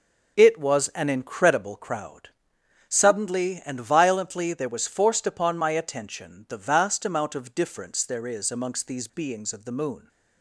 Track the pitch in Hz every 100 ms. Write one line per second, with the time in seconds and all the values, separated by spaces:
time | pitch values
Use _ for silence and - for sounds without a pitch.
0 | _ _ _ - 220 226 139 143 135 180
1 | 147 131 127 - 180 135 98 101 - 113
2 | 90 - - _ _ _ _ _ _ -
3 | 202 202 202 185 180 180 - 131 113 151
4 | 180 190 180 180 170 170 127 117 - -
5 | 214 226 196 - 170 170 156 160 160 127
6 | 104 - 87 87 107 113 98 156 196 -
7 | 202 160 151 143 123 - 170 - 87 -
8 | - 120 120 110 98 120 127 123 - 127
9 | 113 - 147 110 107 107 123 123 151 104
10 | _ _ _ _